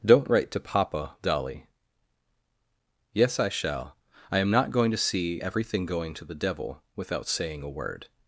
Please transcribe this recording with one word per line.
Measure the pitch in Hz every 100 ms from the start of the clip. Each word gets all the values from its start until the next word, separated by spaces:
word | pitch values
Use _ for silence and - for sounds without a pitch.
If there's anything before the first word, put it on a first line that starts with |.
"Don't | 104 127 131
write | 117 -
to | 101
papa, | - 101 95 78 73 -
Dolly!" | 92 76 65 69 - _ _ _ _ _ _ _ _ _ _ _ _ _ _
"Yes, | 101 123 -
I | 101
shall. | - 85 69 67 - _ - -
I | 98
am | 98
not | 113 120
going | 123 113
to | 110
see | - 98 85 87
everything | 92 110 117 101 87
going | 87 82
to | 78
the | 76 78
devil | 95 87 57 67 _
without | - 92 80 -
saying | - 82 76
a | 71
word. | 71 - - - _